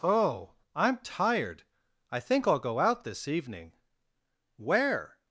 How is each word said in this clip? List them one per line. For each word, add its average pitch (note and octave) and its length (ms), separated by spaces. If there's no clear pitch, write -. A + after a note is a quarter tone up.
"Oh, E3 500
I'm A#3 240
tired. F3+ 640
I B2 100
think C4 280
I'll D#3 120
go A#2+ 200
out A3+ 240
this - 240
evening." A#2+ 460
"Where?" D#3+ 640